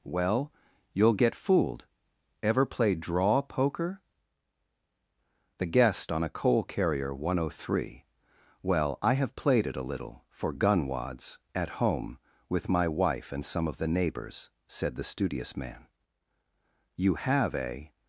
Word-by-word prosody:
Well, 105 +11 0 0.4
you'll 110 +4 +6
get 115 +3 +3
fooled. 190 -2 +2 0.6
Ever 120 +6 +4
play 110 -7 +1
draw 90 - +2
poker?" 170 +8 -2 1.6
THE 90 - -1
GUEST 110 +1 +4
ON 80 0 0
A 80 - -2
COAL 60 - +2
CARRIER 70 -8 -1
one 80 +7 -1
hundred 80 -3 -1
three - - -4 0.6
"Well, 75 -7 +1
I 125 - +5
have 135 -2 -1
played 125 -7 +3
it - - -5
a 65 - -3
little, 65 -1 -8
for - - -4
gun 100 -7 +3
wads, 65 -1 -6 0.2
at - - -4
home, 60 - 0 0.3
with - - -2
my 90 -2 +3
wife 90 +4 0
and 70 +1 -5
some 80 +3 -1
of 75 - -5
the 80 - -2
neighbors," 85 0 -2 0.2
said - - -4
the - - -5
studious 60 - -3
man. - - -9 1.1
"You 95 -2 +2
have, 130 - +1
eh? 65 +4 -5
90 Hz, 145 wpm, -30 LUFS, 75-115 Hz, 1.6 s, you'll